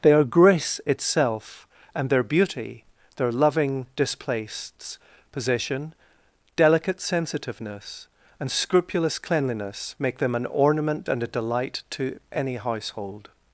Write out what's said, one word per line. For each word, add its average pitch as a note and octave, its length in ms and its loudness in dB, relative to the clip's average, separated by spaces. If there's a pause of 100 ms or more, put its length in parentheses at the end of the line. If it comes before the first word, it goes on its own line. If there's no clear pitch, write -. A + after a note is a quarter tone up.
They D3+ 120 8
are D3+ 100 6
grace E3+ 600 4
itself, C3 800 -2 (260)
and C3 160 -4
their B2+ 140 4
beauty, A#2 640 -2 (320)
their B2 140 0
loving C#3 540 2 (100)
displaced - 1000 -6 (340)
position, C3+ 640 -2 (640)
delicate D#3+ 460 4
sensitiveness, A#2+ 1040 -6 (320)
and C3+ 100 -6
scrupulous F3 680 0
cleanliness A#2+ 800 -4
make C3 180 -2
them B2+ 160 0
an A#2+ 140 -2
ornament D3+ 600 0
and B2 140 -2
a A#2 60 -4
delight A#2 640 -4
to - 280 -6 (140)
any C3 240 -4
household. G#2 720 -8 (260)